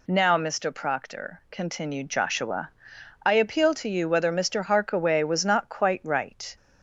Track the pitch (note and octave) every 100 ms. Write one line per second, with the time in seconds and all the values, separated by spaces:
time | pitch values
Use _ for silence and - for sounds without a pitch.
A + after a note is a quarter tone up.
0 | - F#3 F#3 E3+ D#3+ - D#3 - D3 C3+
1 | - - - E3+ _ - F3 - D#3 C#3
2 | C#3 C3+ F#2 - A2+ F2+ E2+ _ - -
3 | - - - A3 G#3+ D#4+ D#4 D#4 A3 F#3
4 | E3 E3 E3+ E3+ F3+ G#3+ F#3 G#3 G#3 F#3+
5 | E3 D#3 D3+ E3 G3 G#3 - - G3 F#3+
6 | D#3 C#3 F#2+ _ - - _ _